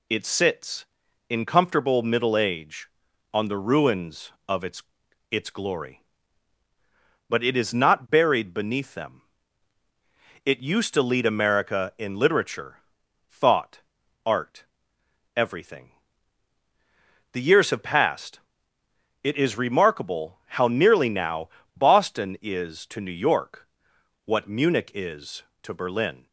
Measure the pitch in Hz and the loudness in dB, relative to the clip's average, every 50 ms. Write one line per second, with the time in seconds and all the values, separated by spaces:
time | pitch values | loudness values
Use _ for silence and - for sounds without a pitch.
0 | _ _ 113 107 - - - - 175 160 - _ - - - - - _ _ _ | _ _ -6 -4 -4 -4 0 2 2 2 2 _ -12 -14 -14 -14 -14 _ _ _
1 | _ _ _ _ _ _ 120 113 113 - - 175 180 175 - 151 123 139 131 123 | _ _ _ _ _ _ -4 -4 -4 4 4 4 4 4 -2 -2 0 2 0 2
2 | 113 117 117 120 120 117 107 107 107 98 87 80 78 76 - - - _ _ _ | 2 0 0 0 0 2 2 2 2 0 -2 -6 -10 -16 -18 -18 -18 _ _ _
3 | _ _ _ _ _ _ - 107 107 101 104 98 95 110 135 156 147 131 107 92 | _ _ _ _ _ _ -4 -2 -2 -2 -4 -4 0 2 2 4 4 4 2 0
4 | 85 82 76 - - - _ _ _ - 98 92 90 90 - - _ _ _ _ | -4 -10 -12 -16 -18 -20 _ _ _ -4 -4 -4 -4 -8 -12 -14 _ _ _ _
5 | _ _ _ _ _ _ - 107 - - _ 104 98 98 92 82 73 65 65 _ | _ _ _ _ _ _ -6 -6 -6 -8 _ -8 -6 -6 -6 -6 -8 -12 -16 _
6 | _ _ _ _ _ _ _ _ _ _ _ _ _ _ _ _ _ _ _ _ | _ _ _ _ _ _ _ _ _ _ _ _ _ _ _ _ _ _ _ _
7 | _ _ _ _ _ _ 117 117 120 123 131 127 113 104 117 120 131 156 196 - | _ _ _ _ _ _ -2 0 0 0 0 0 -2 -2 0 2 4 4 4 2
8 | 131 - - 156 165 160 139 117 107 92 85 107 104 107 120 139 135 - - 85 | 0 2 2 4 4 4 2 0 -2 -4 -6 -6 -4 -4 -4 -6 -6 -8 -12 -12
9 | 80 64 - - _ _ _ _ _ _ _ _ _ _ _ _ _ _ _ _ | -12 -12 -16 -20 _ _ _ _ _ _ _ _ _ _ _ _ _ _ _ _
10 | _ _ _ _ _ _ _ _ _ 139 139 135 131 143 180 233 220 - - 151 | _ _ _ _ _ _ _ _ _ -2 -2 0 -2 -2 -2 -2 -2 0 0 0
11 | 131 120 123 127 113 110 107 104 104 104 104 101 98 - 107 98 92 98 _ - | 0 2 0 0 0 0 0 2 0 2 2 0 0 -2 -4 -4 -4 -4 _ -10
12 | 110 101 98 101 127 160 165 127 95 - - 92 73 65 - _ _ _ _ _ | -10 -8 -2 0 0 2 2 0 -2 -4 -10 -14 -14 -16 -20 _ _ _ _ _
13 | _ _ _ _ _ _ _ _ 143 127 107 85 - _ - - _ _ _ _ | _ _ _ _ _ _ _ _ 4 4 4 4 0 _ -20 -20 _ _ _ _
14 | _ _ _ _ _ 113 107 90 76 _ _ - _ _ _ _ _ _ _ _ | _ _ _ _ _ 0 0 0 -2 _ _ -20 _ _ _ _ _ _ _ _
15 | _ _ _ _ _ _ _ 120 117 98 - 85 80 - 82 67 62 _ _ _ | _ _ _ _ _ _ _ -2 -2 -2 -4 -14 -14 -14 -18 -20 -20 _ _ _
16 | _ _ _ _ _ _ _ _ _ _ _ _ _ _ _ _ _ _ _ _ | _ _ _ _ _ _ _ _ _ _ _ _ _ _ _ _ _ _ _ _
17 | _ _ _ _ _ _ - 123 123 156 190 202 175 - 131 113 - - 143 151 | _ _ _ _ _ _ -10 -4 2 6 6 6 6 4 -2 -4 -4 0 2 2
18 | 123 87 71 - - - - _ _ _ _ _ _ _ _ _ _ _ _ _ | 2 2 0 -6 -16 -20 -20 _ _ _ _ _ _ _ _ _ _ _ _ _
19 | _ _ _ _ - 135 143 143 139 123 101 113 123 123 120 156 196 220 - - | _ _ _ _ -6 -6 -2 0 -2 -2 -2 -4 -4 0 2 4 4 4 2 0
20 | 110 87 90 80 80 80 - _ _ _ - - 127 120 120 127 170 220 226 185 | -6 -6 -6 -6 -6 -10 -14 _ _ _ 0 0 2 2 4 4 6 6 6 4
21 | 139 117 104 95 87 80 82 80 82 - _ - _ _ _ - 135 147 180 208 | 2 -2 -2 -4 -4 -4 -6 -6 -8 -12 _ -20 _ _ _ 2 6 6 6 6
22 | 185 - _ 131 101 95 95 - - 107 95 90 90 82 80 - - _ - 113 | 4 0 _ -6 -6 -6 -8 -10 -8 -6 -4 -4 -6 -6 -10 -16 -18 _ -12 -10
23 | 101 92 87 85 104 156 156 95 71 _ - - _ _ _ _ _ _ _ _ | -8 -8 -8 -2 0 2 2 2 -2 _ -20 -20 _ _ _ _ _ _ _ _
24 | _ _ _ _ _ - 110 107 - 101 104 117 143 175 170 120 101 - - 104 | _ _ _ _ _ -2 -2 -2 -2 -4 -4 0 0 2 2 0 -2 -4 -10 -8
25 | 95 87 78 73 71 - - - _ _ _ _ - - 95 85 90 90 92 110 | -8 -8 -10 -12 -16 -16 -18 -18 _ _ _ _ -14 -14 -10 -8 -8 -4 -2 -2
26 | 113 85 67 62 62 _ | -4 -4 -6 -12 _ _